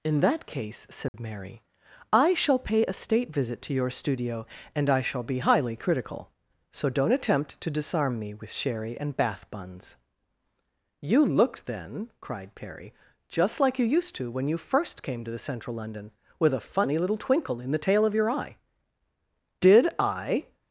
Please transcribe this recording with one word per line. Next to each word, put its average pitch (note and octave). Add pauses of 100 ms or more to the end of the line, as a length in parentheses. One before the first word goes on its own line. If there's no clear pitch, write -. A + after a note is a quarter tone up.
In D3+
that C4
case," A2
said -
Mary," G#2 (520)
I C#4+
shall C#4+
pay A3
a -
state A#3
visit A#2+
to C#3+
your B2+
studio, A#2+ (260)
and C#3+
I C3
shall B2
be B2+
highly C#3
critical; - (400)
so -
don't C#3
attempt E3+
to -
disarm C#3+
me G#2
with G#2
sherry A2+
and D3
bath A2
buns."" - (1040)
You A3
looked G3+
then," A2 (100)
cried G2+
Perry," F#2+ (340)
just E3+
like C4
you B3
used D4
to A#2+
when C3
you D#3
first -
came A#2+
to A#2
the A#2
Central A#2+
London, G#2+ (280)
with D#3
a B2+
funny D3+
little F#3
twinkle G#3+
in B2+
the D#3
tail G#3
of G#3
your A3
eye."" - (1000)
Did G#3+
I A2+ (260)